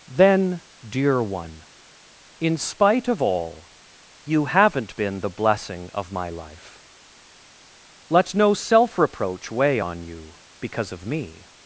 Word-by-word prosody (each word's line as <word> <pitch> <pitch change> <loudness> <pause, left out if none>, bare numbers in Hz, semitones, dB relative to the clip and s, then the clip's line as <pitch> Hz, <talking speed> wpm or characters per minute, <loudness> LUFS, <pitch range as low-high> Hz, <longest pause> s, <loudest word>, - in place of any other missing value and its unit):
"Then, 185 +4 +4 0.3
dear 130 +3 +1
one, 85 -7 -8 0.7
in 165 0 0
spite 210 - +2
of 240 -2 -1
all, 85 -2 -3 0.5
you 155 0 0
haven't 160 - +3
been 100 -2 -4
the 100 - -4
blessing 95 -3 -2
of 100 -2 -7
my 90 -2 -6
life. 80 -2 -16 1.3
Let 180 +3 +3
no 205 0 +5
self 225 +1 +3
reproach 95 - -1
weigh 130 +2 +2
on 85 -3 -6
you 80 -2 -16 0.2
because - - -6
of 90 0 -13
me. 115 - -8
115 Hz, 130 wpm, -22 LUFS, -, 1.3 s, no